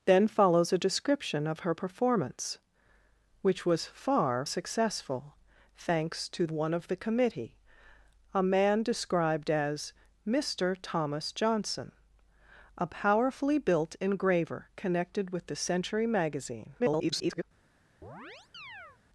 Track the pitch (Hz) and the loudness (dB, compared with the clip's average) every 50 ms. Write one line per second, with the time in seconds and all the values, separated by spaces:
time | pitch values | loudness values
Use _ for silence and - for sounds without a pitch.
0 | _ - 185 185 214 214 - - 202 185 170 170 170 - 196 175 180 190 - - | _ 6 6 8 6 4 6 6 6 8 8 6 4 4 2 2 2 0 -2 0
1 | _ - 285 285 - - - 147 151 156 156 - - 180 165 - - 180 - - | _ 0 0 0 0 -4 -4 -2 -2 -2 -4 -2 -2 -2 -2 -2 -4 -8 -4 0
2 | 247 247 247 202 135 120 - - - - - - _ _ _ _ _ _ _ _ | 0 2 2 2 0 -2 -6 -8 -8 -8 -8 -12 _ _ _ _ _ _ _ _
3 | _ _ _ _ _ _ _ _ - 190 180 - - 175 170 160 - - - - | _ _ _ _ _ _ _ _ 0 0 0 2 2 0 0 0 -2 -8 -14 -6
4 | - 269 277 247 165 131 120 123 143 - - 190 - - - 226 226 214 - - | -2 0 2 2 2 2 0 -2 -2 -4 -6 -6 -6 -4 -2 0 0 0 -2 -6
5 | - - 135 131 139 147 - _ _ _ _ _ - _ _ - - - 170 160 | -6 -6 -6 -6 -6 -12 -20 _ _ _ _ _ -20 _ _ -10 -2 0 0 0
6 | 156 165 - - - - - - 175 156 160 156 156 160 170 175 - - 185 - | 0 -2 -6 -8 -10 -10 -2 -2 -2 -2 0 -2 -2 0 -2 -2 -2 -4 -6 -4
7 | - 226 220 240 254 233 - 139 117 - - _ _ - - - - - - - | -2 -2 0 2 0 0 0 -4 -10 -10 -12 _ _ -20 -20 -20 -20 -20 -20 -20
8 | - - _ _ _ _ - 196 185 185 190 190 196 202 208 220 220 247 226 - | -20 -20 _ _ _ _ -2 0 2 2 2 4 4 4 2 2 0 0 -2 -4
9 | - - 190 175 165 160 156 156 147 - 156 151 147 147 151 147 - - - - | -2 0 0 2 2 2 0 0 0 0 0 2 2 0 -2 -6 -8 -12 -14 -20
10 | - - _ _ _ 208 233 294 285 - - - 185 180 190 180 - - - 170 | -20 -20 _ _ _ 0 0 0 0 -2 -4 -2 0 -2 -2 -4 -6 -4 -2 -2
11 | 156 143 147 151 - - - - 220 220 226 214 - - - - 123 95 _ _ | 0 0 -2 -4 -6 -8 -4 0 0 2 2 0 -2 -4 -6 -6 -8 -12 _ _
12 | _ _ _ _ _ _ _ _ _ - - - - - - - 175 160 - - | _ _ _ _ _ _ _ _ _ -20 -20 -20 -20 -20 -6 -6 -6 -6 -4 0
13 | - 202 208 220 247 262 - - 277 277 294 294 - - 180 151 160 - - - | 2 4 4 4 4 2 0 0 0 2 2 2 2 2 2 2 2 -2 -4 -4
14 | 190 196 202 180 190 190 180 170 160 - 127 - - _ _ - - 190 175 175 | -2 -2 0 2 2 2 4 2 2 -2 -6 -10 -10 _ _ -6 -2 0 0 0
15 | 175 _ - 208 196 185 185 175 - - 147 - - - 175 180 180 - - 214 | -2 _ -4 -4 -4 -4 -6 -8 -6 -8 -8 -6 -2 -2 0 -2 -2 -2 -2 -2
16 | 226 233 226 196 165 156 147 139 - - 120 110 110 - - _ - 147 147 160 | 0 0 2 0 0 0 -2 -6 -8 -8 -12 -12 -12 -16 -4 _ 0 0 2 2
17 | - 165 160 - - 170 - - - _ _ _ _ _ _ _ _ _ _ _ | 0 -2 -4 -2 -4 -4 -4 -4 -10 _ _ _ _ _ _ _ _ _ _ _
18 | - - 143 185 240 330 466 622 807 _ 1077 1077 1077 1077 906 784 659 571 523 494 | -18 -16 -16 -16 -16 -16 -18 -20 -20 _ -20 -18 -16 -16 -16 -18 -18 -20 -20 _
19 | _ _ | _ _